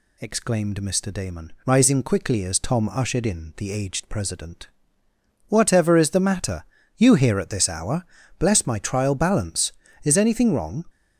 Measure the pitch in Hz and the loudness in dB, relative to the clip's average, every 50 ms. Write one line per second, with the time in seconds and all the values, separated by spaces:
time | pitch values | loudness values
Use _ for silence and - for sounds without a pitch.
0 | _ _ _ _ - 107 - - - - 117 107 104 104 101 101 101 98 92 - | _ _ _ _ -14 -10 -10 -8 -4 -4 -2 -2 -2 -4 -4 -4 -6 -4 -4 -4
1 | - 104 90 101 98 92 87 85 82 80 - - _ 131 131 135 131 - 143 135 | -6 -6 -8 -8 -8 -8 -10 -12 -14 -16 -18 -8 _ 2 4 4 4 4 2 0
2 | 120 - 202 196 - - 127 107 90 92 98 - - - 131 117 107 104 - 135 | 0 0 -2 -2 0 -2 -2 -2 -2 -4 -4 -4 -2 0 0 0 0 -2 -2 -4
3 | 127 - - 123 117 113 92 80 80 80 - - 107 98 98 107 104 90 - - | -4 -2 -2 -2 -4 -4 -6 -6 -10 -14 -12 -10 -8 -6 -6 -6 -6 -6 -8 -10
4 | _ _ - 110 101 - 90 - 80 82 85 _ - _ _ _ _ _ _ _ | _ _ -6 -6 -4 -6 -8 -10 -12 -16 -16 _ -20 _ _ _ _ _ _ _
5 | _ _ _ _ _ _ _ _ _ _ 202 220 220 - 185 180 160 170 170 165 | _ _ _ _ _ _ _ _ _ _ 2 2 4 6 4 4 6 6 6 6
6 | 160 - - 185 185 196 190 180 - - 90 82 - _ _ _ _ _ _ _ | 4 4 2 0 2 2 -2 -2 -4 -6 -6 -8 -10 _ _ _ _ _ _ _
7 | 214 262 240 139 135 123 101 98 90 - - 92 - - 87 80 82 98 139 175 | 6 6 6 6 6 2 2 0 -4 -6 -4 -4 -2 -4 -4 -8 -6 -4 -4 -4
8 | - _ - - - _ - _ 151 190 214 - - 143 113 104 - - - 127 | -6 _ -20 -20 -20 _ -6 _ 0 2 2 2 0 -2 -4 -4 -4 -4 -2 0
9 | 131 139 143 131 160 180 202 156 92 82 - - - - - _ _ _ _ _ | 0 0 0 0 0 0 0 0 -2 -4 -4 -4 -4 -4 -6 _ _ _ _ _
10 | - 151 139 196 214 233 220 - 247 226 160 113 80 78 95 151 170 - _ _ | -2 0 2 4 2 2 2 2 2 2 2 0 -4 -6 -8 -10 -12 -12 _ _
11 | _ _ _ | _ _ _